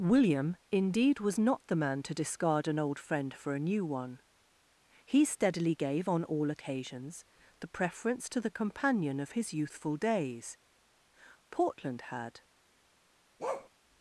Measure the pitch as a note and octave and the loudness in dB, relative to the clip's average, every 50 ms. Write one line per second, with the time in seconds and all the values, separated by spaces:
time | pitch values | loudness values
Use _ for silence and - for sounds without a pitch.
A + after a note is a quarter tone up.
0 | F#3+ E3+ A#3 C#4 C4 F#3+ C#3+ C3+ C#3 D#3+ F3 - _ _ - F#3+ F#3+ F#3+ F3+ A3+ | 6 6 6 8 8 6 4 2 2 -2 -4 -6 _ _ 2 2 2 2 2 4
1 | B3 C#4 C#4+ - G#3 G#3 G3 - G#3+ A#3+ C4+ - _ - F#3 E3 D3+ C#3 C3+ C#3 | 4 4 4 4 0 0 2 4 2 2 2 0 _ -2 0 2 2 0 0 -2
2 | C3+ - D3+ - D3+ - - - F3+ E3 D#3 D3+ C#3+ D#3 D3+ D3+ D3+ C#3+ C#3+ - | -4 -6 -4 -4 -2 -4 -2 0 2 2 4 4 2 0 0 0 0 0 -2 -4
3 | - - E3 D3 C#3 C3+ - - - D3 C#3 C#3 D3+ E3+ G3+ G#3+ F#3+ D#3 C#3 B2+ | -4 -2 -2 -2 -2 -4 -6 -6 -6 -4 -2 -2 0 0 0 0 -2 -2 -4 -4
4 | B2+ B2+ B2 B2+ _ _ _ _ _ _ _ _ _ _ _ _ _ _ _ - | -6 -8 -12 -16 _ _ _ _ _ _ _ _ _ _ _ _ _ _ _ -20
5 | _ - - C#4 D4+ - - _ G#3+ F#3+ F3 E3+ E3+ E3 D#3+ - D3+ C3+ C#3 D#3+ | _ 2 4 4 4 4 2 _ 0 0 2 2 0 0 2 0 0 0 0 0
6 | F#3 G3+ F3 E3 E3+ - D#3+ D3+ D3+ D3 D3+ - - - C3+ C3 B2+ - C#3 B2 | 0 0 0 0 0 0 0 0 0 -2 -2 -6 -8 -6 -6 -6 -6 -8 -10 -10
7 | B2+ C#3+ E3+ - - _ _ _ - - _ _ - F3 - - F#3 E3+ - - | -12 -12 -14 -14 -18 _ _ _ -20 -20 _ _ -14 -12 -4 -2 -2 -2 -2 -4
8 | - A3+ B3 A#3+ - - - B3+ G#3+ A3 _ - A3+ G#3 - - - C#4 B3+ G#3+ | -4 -4 -4 -4 -6 -6 -6 -4 -4 -4 _ -4 -4 -4 -4 0 0 2 2 2
9 | E3 C#3+ C3+ C#3 C#3+ - - - A3+ - - D3+ D3+ D3 - - - D#3 D3+ D3+ | 0 0 -2 -4 -4 -4 -4 -4 -4 -2 -2 -2 -4 -4 -6 -6 -4 -4 -2 0
10 | G#3+ A3+ A3+ G3 D3+ C3 A#2+ A#2 - - - _ _ _ _ _ _ _ _ _ | 0 0 0 0 0 -2 -6 -8 -12 -14 -16 _ _ _ _ _ _ _ _ _
11 | _ _ _ _ - - - _ _ _ - - F4+ E4+ - - - C#3+ B2 A#2+ | _ _ _ _ -20 -20 -20 _ _ _ 0 0 0 0 0 -4 -6 -6 -6 -6
12 | - - B2+ B2 A#2 A#2 _ - _ _ _ _ _ _ _ _ _ _ _ _ | -8 -8 -8 -8 -8 -10 _ -16 _ _ _ _ _ _ _ _ _ _ _ _
13 | _ _ _ _ _ _ _ _ - - - C#5 - _ _ _ _ _ _ _ | _ _ _ _ _ _ _ _ -4 -4 -4 -6 -8 _ _ _ _ _ _ _